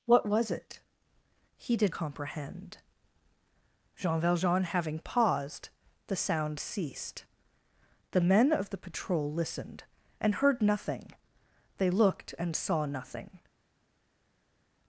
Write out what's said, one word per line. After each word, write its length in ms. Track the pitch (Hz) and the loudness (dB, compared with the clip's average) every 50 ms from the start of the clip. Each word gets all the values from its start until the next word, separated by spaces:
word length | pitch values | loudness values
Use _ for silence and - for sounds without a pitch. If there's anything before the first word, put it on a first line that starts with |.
| _ | _
What 200 | - 233 240 - | 6 6 6 6
was 240 | 208 202 220 226 - | 4 0 0 2 0
it? 300 | 190 - - _ - - _ _ _ _ _ _ _ _ _ _ _ _ _ _ _ | -4 -6 -6 _ -20 -20 _ _ _ _ _ _ _ _ _ _ _ _ _ _ _
He 200 | _ - - 233 | _ -2 -2 2
did 180 | 202 220 185 | 2 2 0
comprehend. 880 | - - 160 147 139 - 143 143 - 156 143 147 143 165 - 175 - - _ _ _ _ _ _ _ _ _ _ _ _ _ _ _ _ _ _ _ _ _ _ _ | 0 -2 -6 -6 -4 -6 -8 -6 -6 -8 -8 -8 -10 -12 -12 -14 -16 -18 _ _ _ _ _ _ _ _ _ _ _ _ _ _ _ _ _ _ _ _ _ _ _
Jean 240 | - - 175 160 160 | -4 -2 0 0 2
Valjean 440 | 160 175 175 170 175 180 175 185 185 | 2 2 2 2 2 2 2 2 0
having 360 | 170 - 180 160 160 151 160 | 0 0 -2 -2 -2 -6 -6
paused, 720 | _ - - 247 233 185 143 139 139 147 - - - - _ _ _ _ _ _ _ | _ -2 2 2 4 4 2 0 -2 -6 -10 -14 -16 -18 _ _ _ _ _ _ _
the 100 | - 202 | -4 -4
sound 440 | - - - 170 156 151 151 151 147 | -4 -2 -2 0 0 0 -2 -4 -6
ceased. 640 | - - - 208 170 139 - - - - - - - _ _ _ _ _ _ _ _ _ _ _ _ _ _ _ _ _ | -8 -8 -4 -4 -4 -4 -6 -10 -12 -12 -12 -14 -18 _ _ _ _ _ _ _ _ _ _ _ _ _ _ _ _ _
The 80 | - 185 | 0 2
men 320 | 170 175 185 208 247 294 | 4 6 6 6 6 4
of 180 | 320 - 202 - | 4 0 0 -4
the 80 | - - | -8 -10
patrol 540 | - 170 - - - - 185 156 147 147 | -10 -10 -10 -10 -4 -2 -2 0 0 -2
listened, 520 | 151 165 165 - - - 117 - - - - _ _ _ _ _ _ _ | -2 -2 -4 -4 -4 -8 -10 -10 -12 -16 -18 _ _ _ _ _ _ _
and 160 | - 214 196 | -2 -2 0
heard 260 | - 277 285 262 - | 4 2 2 4 4
nothing, 500 | 208 202 208 202 - - 135 - - - - _ _ _ _ _ _ _ _ _ _ _ _ - | 2 2 2 0 -2 -6 -6 -6 -10 -18 -20 _ _ _ _ _ _ _ _ _ _ _ _ 0
they 120 | 196 180 | 0 2
looked 440 | 175 202 226 190 160 - - - - - | 4 6 4 4 4 0 -12 -16 -8 -4
and 180 | 175 175 160 | -4 -4 -4
saw 300 | - - - 170 156 151 | -4 -2 -2 -2 -2 0
nothing. 540 | 143 143 135 120 - - 117 - - - 175 _ _ _ _ _ _ _ _ _ _ _ _ _ _ _ _ _ _ _ _ _ _ _ _ _ _ _ _ _ | -2 -4 -6 -8 -8 -10 -10 -10 -10 -18 -20 _ _ _ _ _ _ _ _ _ _ _ _ _ _ _ _ _ _ _ _ _ _ _ _ _ _ _ _ _